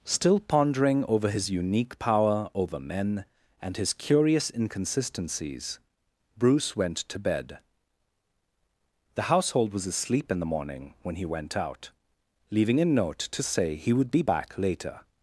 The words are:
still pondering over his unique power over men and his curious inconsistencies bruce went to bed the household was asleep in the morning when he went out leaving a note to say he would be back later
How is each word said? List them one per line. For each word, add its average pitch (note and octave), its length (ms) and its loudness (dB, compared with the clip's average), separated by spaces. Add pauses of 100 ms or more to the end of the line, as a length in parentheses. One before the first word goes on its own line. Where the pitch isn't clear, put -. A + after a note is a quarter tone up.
still - 360 4
pondering C#3 640 2
over G#2+ 240 2
his G2+ 200 -2
unique F#2+ 500 0
power G#2+ 560 2
over F2 240 -2
men G2 460 -4 (360)
and F#2 160 -6
his G2+ 160 -2
curious D3+ 580 2
inconsistencies F#2 1300 -4 (580)
bruce B2+ 380 4
went F2+ 220 0
to - 220 -10
bed C#2+ 400 -2 (1600)
the G#2+ 80 -2
household B2+ 500 2
was F#2+ 120 -2
asleep A#2 460 -2
in F2+ 80 0
the E2 120 -4
morning C#2+ 520 -6
when F2 140 -6
he F#2 80 -4
went D#2+ 300 -6
out D#2 360 -6 (580)
leaving A2 300 2
a E3+ 60 2
note A2+ 340 2
to - 240 -6
say E2 320 0
he A2+ 180 0
would B2+ 160 2
be E3 140 2
back E2 360 -2
later F2+ 440 -4 (220)